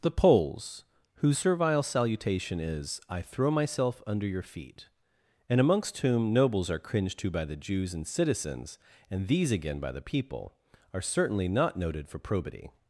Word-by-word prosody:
The - - +2
Poles, - - +4 0.3
whose 145 -1 +3
servile 165 -3 +3
salutation 110 - -1
is," 80 -3 -5
I 90 -1 -5
throw 130 +9 0
myself 145 -5 0
under 105 -1 -2
your 95 -1 -4
feet," - - -15 0.6
and 125 +1 +4
amongst 185 +11 +3
whom 115 -5 +2
nobles 115 -9 +4
are 80 - -1
cringed 95 -3 -3
to 100 -1 -3
by 80 -3 -2
the 75 0 -8
Jews 95 +4 -3
and 80 0 -7
citizens, 75 - -2 0.3
and 95 0 -4
these 165 0 +2
again 75 -8 -2
by 70 - -5
the 70 +2 -9
people, 70 - -5 0.4
are 95 - -5
certainly 100 - 0
not 95 0 +1
noted 80 -5 -5
for - - -10
probity. - - -5
100 Hz, 165 wpm, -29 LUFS, 85-135 Hz, 0.6 s, Poles